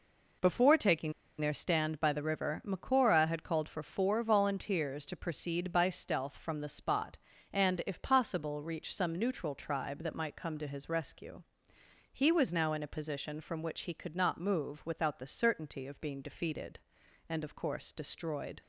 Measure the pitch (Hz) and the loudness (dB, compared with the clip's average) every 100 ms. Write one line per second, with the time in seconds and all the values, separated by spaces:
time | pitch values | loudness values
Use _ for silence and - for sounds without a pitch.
0 | _ _ _ _ - - 254 302 208 165 | _ _ _ _ 2 6 6 8 6 4
1 | 156 - _ - 151 147 - 160 156 156 | 0 -6 _ -2 0 0 2 2 2 2
2 | 156 147 151 156 143 165 202 190 - 262 | 2 2 -2 -2 -2 -4 -4 -6 2 4
3 | 247 165 160 165 - 160 151 - 151 - | 6 6 4 0 0 0 0 -8 -6 0
4 | 190 214 226 208 202 196 - 185 147 143 | 2 2 4 4 4 0 0 0 0 -4
5 | - - - 156 175 170 175 175 180 - | -8 -6 -4 -2 -2 -2 0 2 2 0
6 | - 147 139 - - 156 147 - - 135 | -2 -2 -2 -6 -6 -4 -4 -4 0 0
7 | 110 - _ - _ 196 190 180 - 180 | -2 -12 _ -20 _ 0 2 0 -4 -6
8 | - 262 240 170 147 147 156 160 - - | 2 2 2 -2 -2 -4 -4 -6 -4 0
9 | 170 165 240 - 156 139 - 143 131 147 | 0 0 -2 -2 -4 -4 -4 -2 -2 -4
10 | 156 - 156 - 170 151 147 139 143 165 | -6 -4 -6 -4 -6 -4 -4 -6 -2 -2
11 | 151 - 80 - - _ _ - - _ | -2 -10 -12 -14 -18 _ _ -20 -20 _
12 | _ - 285 339 233 170 160 156 151 - | _ 2 4 6 4 2 2 0 -2 -4
13 | 151 139 - 151 - 160 160 - - 165 | -4 -4 -4 -6 -6 -4 -4 -4 -6 -6
14 | 170 170 180 - 185 185 131 151 - 160 | -6 0 0 0 0 0 0 -6 -6 0
15 | 156 - 143 - 233 - 151 - 131 143 | 0 0 -4 2 2 2 -6 -8 -8 -6
16 | 151 139 139 - 165 147 - - _ _ | -6 -6 -10 -4 -4 -2 -8 -12 _ _
17 | _ _ _ 165 151 - 156 135 - - | _ _ _ -4 -4 -4 -4 -2 -6 -6
18 | 151 - 165 147 135 147 | -6 -4 -4 -4 -6 -10